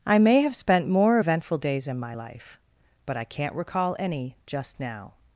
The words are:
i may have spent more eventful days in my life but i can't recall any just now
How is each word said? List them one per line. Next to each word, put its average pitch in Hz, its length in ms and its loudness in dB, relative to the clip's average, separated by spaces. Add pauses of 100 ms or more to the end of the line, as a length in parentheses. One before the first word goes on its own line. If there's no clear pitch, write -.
i 208 120 4
may 220 240 8
have 285 140 0
spent 180 320 2
more 208 320 4
eventful 165 420 0
days 139 280 -4
in 127 120 -6
my 117 160 -10
life 117 460 -16 (460)
but 131 120 -6
i 113 80 -6
can't - 300 -8
recall 180 440 -4
any 143 460 -6
just - 340 -8
now 113 340 -10 (240)